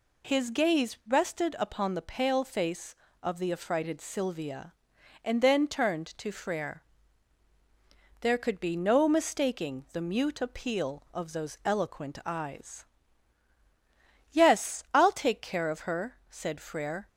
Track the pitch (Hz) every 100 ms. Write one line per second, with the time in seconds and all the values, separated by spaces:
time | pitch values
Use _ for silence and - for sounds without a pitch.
0 | _ _ - 269 240 233 320 320 233 -
1 | - 269 359 - 339 - 208 - 196 180
2 | - - 262 262 262 - 165 175 - -
3 | _ _ 175 175 180 170 - 165 160 156
4 | - - 185 165 151 135 170 _ _ _
5 | - - - 233 262 285 294 - 226 160
6 | 160 - 214 - - 160 143 - _ _
7 | _ _ _ _ _ _ _ _ _ -
8 | _ - 233 240 247 196 175 170 185 254
9 | 311 311 - - 269 247 151 131 - 170
10 | 170 208 294 - 254 - 254 214 139 143
11 | _ - 165 160 156 - - 208 170 -
12 | 143 - - 170 151 - - - - _
13 | _ _ _ _ _ _ _ _ _ _
14 | _ _ _ 311 330 214 - - - 277
15 | 370 - 262 214 - 180 160 156 - 170
16 | 226 - _ - 175 151 - 165 147 170
17 | 208